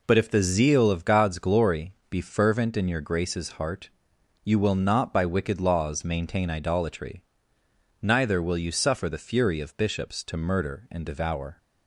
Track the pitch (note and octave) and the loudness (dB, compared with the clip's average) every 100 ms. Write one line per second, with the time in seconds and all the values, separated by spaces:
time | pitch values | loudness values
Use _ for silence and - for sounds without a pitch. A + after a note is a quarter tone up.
0 | - A2+ - A2 F#2 F#2 C3+ C#3 A2+ F2+ | 4 4 4 2 2 4 4 6 4 2
1 | G2 G#2+ G#2 F2 F#2 G#2+ A2 D#2+ E2+ - | 2 4 4 0 2 4 4 0 -6 -16
2 | _ F#2 - - G#2+ G#2+ A2+ G#2+ F#2 E2 | _ -6 -4 0 2 2 -2 -2 -2 -4
3 | D2 E2+ F2 - D#2+ - E2 F#2+ - _ | -2 -2 -2 -6 -8 -6 -6 -6 -12 _
4 | _ _ _ _ - G#2+ G2+ F#2+ F#2+ A2+ | _ _ _ _ 0 2 2 2 2 2
5 | B2+ G2+ F2+ F#2+ G2+ F#2 F2+ F2 D#2 D2 | 0 0 0 -2 -2 -2 0 0 -2 -6
6 | E2+ E2+ E2+ G2 F2 D#2 D#2+ F2 D#2+ - | -4 -4 -4 -4 -4 -4 -2 -2 -2 -6
7 | - F2+ _ _ _ _ _ _ _ _ | -12 -12 _ _ _ _ _ _ _ _
8 | G2 B2 B2+ F#2 E2+ F2 E2+ - C#3+ C3 | 0 2 2 0 0 -2 -2 -2 -2 -2
9 | E2+ D#2 - A#2 A#2 D#2 D2 - G#2+ - | -4 -6 -4 0 0 0 -6 -4 -4 -4
10 | - - - E2 E2 F#2+ D2 C#2 - E2+ | -8 -10 -8 -4 -2 -2 -2 -8 -12 -10
11 | D#2 C#2+ E2 D2+ C#2 - _ _ | -8 -4 -4 -4 -8 -14 _ _